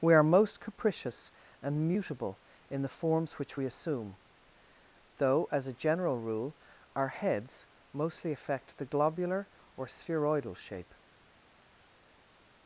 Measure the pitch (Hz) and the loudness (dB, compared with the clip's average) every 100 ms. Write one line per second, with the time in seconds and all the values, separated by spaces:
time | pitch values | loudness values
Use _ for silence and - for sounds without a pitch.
0 | 165 160 151 180 214 - - - 214 - | 10 8 10 6 6 0 -10 -2 0 0
1 | 127 - - - - - 139 147 160 196 | -4 -4 -8 -10 -20 -8 -4 0 0 0
2 | - 131 107 98 - - - 139 135 - | -2 -4 -4 -6 -18 -20 -8 -4 -4 -2
3 | 165 160 160 - 139 - 135 - 170 135 | 0 0 0 -6 -6 -4 -4 -2 -4 -4
4 | 104 98 - _ - - - - - - | -6 -12 -20 _ -20 -20 -20 -20 -20 -20
5 | _ - 135 143 - 143 131 120 156 170 | _ 0 2 2 2 -2 -2 -2 0 2
6 | 180 123 113 110 131 - - - - 135 | 0 0 -2 -2 -4 -8 -20 -20 -8 -2
7 | 135 - 202 107 80 - - - - 139 | -2 -2 -2 -2 -4 -14 -14 -20 -12 -4
8 | 160 - 170 143 - 135 - - 135 143 | -4 -4 -6 -6 -4 -6 -6 -12 -4 2
9 | 151 160 180 185 196 - - - 131 - | 2 0 -2 -4 -6 -20 -20 -10 -8 -8
10 | - 160 147 151 117 90 - 95 - - | -4 0 2 0 -2 -12 -10 -12 -12 -20
11 | - - - - - - - - - _ | -20 -20 -20 -20 -20 -20 -20 -20 -20 _
12 | _ - _ _ - _ | _ -20 _ _ -20 _